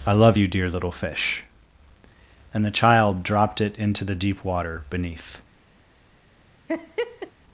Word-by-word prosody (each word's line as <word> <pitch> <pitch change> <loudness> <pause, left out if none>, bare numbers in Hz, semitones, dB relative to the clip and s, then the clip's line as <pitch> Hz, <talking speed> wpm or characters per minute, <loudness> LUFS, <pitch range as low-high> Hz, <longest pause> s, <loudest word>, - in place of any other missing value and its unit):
I 100 - +4
love 110 +1 +7
you, 100 -1 +4
dear 90 -1 -1
little 90 0 -4
fish!" - - -2 1.1
and 105 - 0
the 105 - +1
child 105 -3 +5
dropped 105 +2 +1
it 105 -1 -1
into 105 -2 0
the 100 - -3
deep 95 +1 -3
water 85 -3 -4
beneath. 90 -2 -8
100 Hz, 125 wpm, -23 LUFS, 90-105 Hz, 1.1 s, love